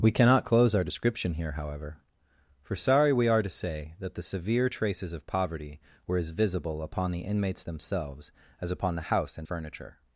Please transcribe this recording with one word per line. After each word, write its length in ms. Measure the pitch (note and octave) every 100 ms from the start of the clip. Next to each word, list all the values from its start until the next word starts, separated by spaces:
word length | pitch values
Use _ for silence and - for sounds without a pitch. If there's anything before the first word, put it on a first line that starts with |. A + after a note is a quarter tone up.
We 100 | A2+
cannot 340 | A2 A#2+ C3
close 280 | - A2+ A#2+
our 100 | G#2
description 520 | E2+ - A#2+ - F2+
here, 160 | D#2+ D#2+
however; 480 | D2+ D2 D2 D2+ D2+ _ _ _ _ _ _
for 120 | -
sorry 380 | G2+ - C3+ D3+
we 140 | B2+ A#2
are 160 | A2
to 60 | G2
say, 420 | - F2+ D#2 D#2 E2+
that 160 | F#2+
the 80 | -
severe 440 | - F#2+ F2 A#2+ B2+
traces 460 | - G#2+ F#2+ F2
of 140 | E2 -
poverty 520 | F#2+ F2+ D#2+ D2+ D2 _ _ -
were 100 | F2+
as 120 | D#2+
visible 520 | E2 G#2+ F2 D#2+ D#2
upon 300 | D#2 - F2+
the 140 | F2 -
inmates 380 | G#2 G2 F#2
themselves 680 | - D#2+ - F#2 D2 C#2 - _ _ _
as 100 | F2
upon 240 | F2 F2+ E2+
the 60 |
house 360 | F2 G#2+ D2+ -
and 80 |
furniture. 560 | D#2 E2+ D#2 - - _ _